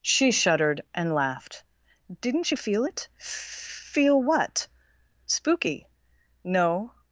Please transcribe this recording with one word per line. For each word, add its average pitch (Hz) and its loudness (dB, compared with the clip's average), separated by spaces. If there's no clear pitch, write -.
She - 2
shuddered 156 2
and 170 0
laughed. 135 -2
"Didn't 277 -2
you 311 0
feel 220 -2
it?" 311 -6
"Feel - 0
what?" 269 0
"Spooky." - -2
"No. 180 0